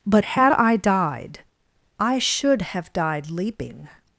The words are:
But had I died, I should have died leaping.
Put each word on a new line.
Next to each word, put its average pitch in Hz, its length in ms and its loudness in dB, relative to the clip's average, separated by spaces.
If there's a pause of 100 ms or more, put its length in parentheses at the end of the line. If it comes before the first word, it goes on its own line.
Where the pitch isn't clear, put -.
But 202 200 4
had 262 300 4
I 226 260 4
died, 180 600 -2 (600)
I 254 180 0
should 269 440 0
have 170 300 -8
died 156 380 -4
leaping. 165 580 -8 (300)